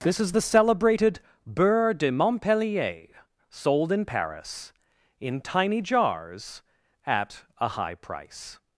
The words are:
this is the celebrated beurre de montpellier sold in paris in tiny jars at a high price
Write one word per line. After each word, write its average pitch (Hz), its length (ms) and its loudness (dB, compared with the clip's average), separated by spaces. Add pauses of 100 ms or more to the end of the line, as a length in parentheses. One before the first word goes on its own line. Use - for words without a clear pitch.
this - 160 2
is 190 140 -2
the 214 100 2
celebrated 220 760 4 (260)
beurre 214 480 2
de 143 200 0
montpellier 196 960 0 (400)
sold 151 420 0
in 202 140 0
paris 80 680 -6 (460)
in 131 220 -6
tiny 202 400 0
jars 104 840 -4 (420)
at 107 380 -2 (140)
a 117 100 -2
high 87 280 -6
price - 640 -14 (180)